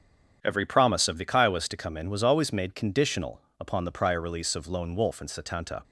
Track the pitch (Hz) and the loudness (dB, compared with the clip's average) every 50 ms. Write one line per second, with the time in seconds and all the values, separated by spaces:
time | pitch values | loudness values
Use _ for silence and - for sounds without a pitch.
0 | _ _ _ _ _ _ _ _ - 104 95 101 98 - - 143 131 120 95 85 | _ _ _ _ _ _ _ _ -2 0 0 0 -2 4 6 6 6 6 6 2
1 | - - 85 80 92 - - 127 123 107 92 85 - - - - - 90 78 78 | 2 0 0 -4 -4 0 4 4 4 4 4 0 -4 -4 -8 -6 -8 -8 -6 -6
2 | 82 95 104 98 113 123 143 160 151 - - 101 92 98 - - - 104 92 135 | -6 -6 -2 2 4 4 4 4 2 0 -2 -2 -2 -4 -4 -4 -4 0 2 2
3 | 147 - - 101 80 62 53 - _ _ _ _ - - - 95 87 87 - - | 2 2 0 -2 -4 -4 -8 -14 _ _ _ _ -8 -4 -2 -2 -2 -2 -2 0
4 | 101 92 90 85 82 85 85 85 82 - - 87 78 85 90 90 87 85 87 98 | 2 2 2 0 -2 -4 -4 -4 -4 -4 -4 -4 -6 -4 -4 -4 -4 -4 -2 0
5 | 113 90 - - 73 - - - - - 92 85 85 - - - - _ | 0 0 -2 -6 -12 -10 -10 -10 -8 -6 -6 -6 -6 -6 -10 -10 -10 _